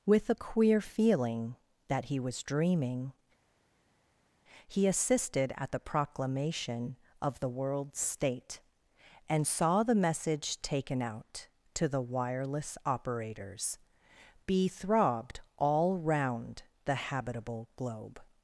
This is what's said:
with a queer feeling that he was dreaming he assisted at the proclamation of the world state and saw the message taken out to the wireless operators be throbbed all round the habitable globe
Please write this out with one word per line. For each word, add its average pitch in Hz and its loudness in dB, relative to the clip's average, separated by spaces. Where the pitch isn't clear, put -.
with 208 4
a 226 2
queer 220 4
feeling 123 0
that 131 0
he 139 -2
was 127 -6
dreaming 135 0
he 196 2
assisted 180 2
at 135 -4
the 131 -4
proclamation 135 -4
of 139 -2
the 135 -2
world 139 -4
state - -4
and 156 2
saw 180 2
the 233 4
message 160 0
taken 131 -2
out - -10
to 165 0
the 135 0
wireless 127 -2
operators 110 -4
be 185 4
throbbed 180 0
all 156 4
round 139 -2
the 143 0
habitable 117 -6
globe 110 -8